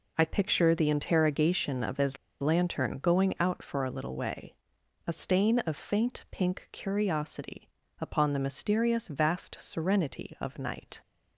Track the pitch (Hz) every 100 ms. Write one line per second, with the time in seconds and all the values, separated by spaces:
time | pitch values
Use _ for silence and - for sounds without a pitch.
0 | _ - 160 - 190 - 165 165 151 147
1 | - 165 156 143 156 180 - 127 120 131
2 | 139 - _ _ 143 170 175 - 131 135
3 | 175 180 190 - 185 185 - 139 131 135
4 | 127 131 117 - - _ _ _ _ _
5 | - - - 185 208 247 - 151 - 208
6 | 240 - - - 180 185 - - 196 202
7 | 208 156 151 - - - _ _ _ _
8 | - - 147 139 139 - - 214 233 233
9 | - 143 156 180 - - - - 165 202
10 | 151 - - - 135 - 131 - - -
11 | _ _ _